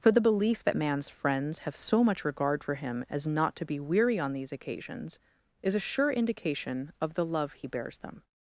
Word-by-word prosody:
For 225 - +9
the 240 - +7
belief 220 0 +4
that - - +3
man's 145 -1 0
friends 140 +3 -1
have 150 - -6
so 225 +2 +4
much 205 -5 +3
regard 145 0 0
for 145 - -2
him 125 -3 -5
as 145 +1 -3
not 155 +1 +2
to 170 - -4
be 150 -2 -4
weary 215 +10 +4
on 140 -6 -1
these 135 0 -6
occasions, 135 - -8 0.4
is 190 +1 +1
a 210 - +2
sure 275 +8 +2
indication 165 - -1
of 160 +1 -2
the 175 - +1
love 155 -3 -2
he - - -10
bears - - -6
them. - - -14
155 Hz, 215 wpm, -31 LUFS, 145-210 Hz, 0.4 s, For